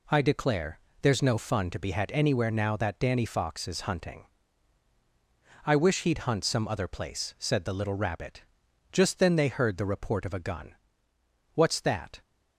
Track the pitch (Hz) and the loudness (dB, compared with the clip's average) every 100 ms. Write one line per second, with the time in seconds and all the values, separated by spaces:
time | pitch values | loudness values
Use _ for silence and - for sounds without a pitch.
0 | - 151 139 - 143 95 76 - _ _ | 2 2 2 0 0 -2 -4 -10 _ _
1 | 143 131 135 113 - 120 90 - 98 92 | 2 4 2 2 0 0 0 -4 -4 -2
2 | 98 135 151 127 113 110 107 107 107 - | -2 2 2 2 2 2 0 0 -2 0
3 | 127 127 113 - 82 - - 85 - 90 | 0 0 0 -2 -4 -6 -8 -6 -4 -6
4 | - 98 - _ _ _ _ _ _ _ | -8 -14 -20 _ _ _ _ _ _ _
5 | _ _ _ _ _ - - 147 180 - | _ _ _ _ _ -10 2 4 4 2
6 | 175 151 - 104 - 117 110 107 90 - | 0 0 0 -2 0 -2 -2 -4 -6 -6
7 | 80 - - - - 113 92 95 101 98 | -8 -6 -10 -8 -2 -2 -2 -4 -2 -2
8 | 101 85 - - _ _ _ _ _ - | -2 -4 -10 -16 _ _ _ _ _ 2
9 | 190 - 185 165 143 - 117 92 101 98 | 2 4 4 4 2 2 -2 0 -4 -4
10 | - 104 98 98 87 80 - - _ _ | -2 -4 -2 -6 -6 -8 -12 -20 _ _
11 | _ _ _ _ _ - 160 - 151 104 | _ _ _ _ _ 2 2 2 -2 -2
12 | - - _ _ _ | -6 -18 _ _ _